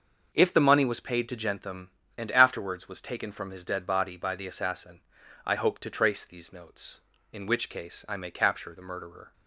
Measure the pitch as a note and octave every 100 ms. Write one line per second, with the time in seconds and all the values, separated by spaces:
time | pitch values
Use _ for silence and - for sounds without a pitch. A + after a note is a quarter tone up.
0 | _ _ _ - F3 D#3+ C#3+ C#3+ C3 A#2
1 | - A#2+ A#2 A#2 A2 G2+ G2+ F#2 F#2 _
2 | _ - A2 B2+ B2+ A#2 G2 F2+ - F#2
3 | - B2 G#2+ G2+ F#2+ F#2+ F2+ G2 F#2 F#2+
4 | F#2 F2+ F#2+ F#2 F#2+ - F#2 F2+ F2 E2+
5 | _ _ - - - G2+ A2+ - A2 -
6 | A2 G2+ - F2+ E2 F2+ E2 - - -
7 | _ _ _ G#2 G2 A2+ - F#2+ F2 -
8 | - G2+ F2+ - G#2 - - F2 F#2 F2+
9 | F2 F2+ - _